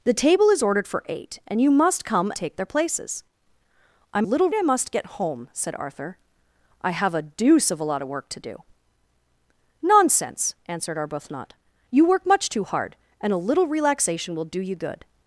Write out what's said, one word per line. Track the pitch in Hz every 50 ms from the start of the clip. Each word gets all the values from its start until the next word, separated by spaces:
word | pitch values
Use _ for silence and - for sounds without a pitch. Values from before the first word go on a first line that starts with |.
| _
The | - 233
table | - - 302 359 370 415 415
is | 415 302 254
ordered | 202 202 202 196
for | - - - _
eight, | - 170 - - _ - - _
and | - 202 226
you | 262 294
must | 277 277 311 359 370 - -
come | - 220 185 180 208 -
take | - 180 151 _
their | - 190 _ -
places." | 294 330 330 - - - - - - _ _ _ _ _ _ _ _ _ _ _ _ _ _ _ _ _ _
"I'm | - 202
little | 214 180 233 302 370 359 415
I | 427
must | 381 302 254 247 - -
get | - 220 - - -
home," | - 196 160 139 120 120 - _
said | - - 165 -
Arthur. | - - 143 - - 139 170 185 _ _ _ _ _ _ _ _ _ _ _ _ _
"I | - 180
have | 175 165 202 190 165
a | 160
deuce | 151 151 _ - 220 262 330 294 - -
of | 180 151
a | 160
lot | 151 147 139
of | 143 131
work | 139 139 - _
to | - 151
do." | - 123 98 - - _ - _ _ _ _ _ _ _ _ _ _ _ _ _ _ _ _ _ _ _ _ _
"Nonsense," | - 359 415 415 381 285 - - 151 123 - - - - - _ _
answered | - 175 165 - - 160 160
Arbuthnot. | 151 151 156 147 - - 151 131 - _ - _ _ _ _ _ _ _
"You | - 269 330
work | 339 370 381 _
much | 370 392 392 - -
too | - 226 185
hard, | - - 143 101 - - _ _ _ _ _
and | - 208
a | 202 175
little | 175 208 302 359 370 294
relaxation | 311 311 302 285 285 277 - 185 170 160 - - 170
will | 156 165
do | 160 170 185
you | 190 185 190
good." | 170 165 151 - _ - _ _ _ _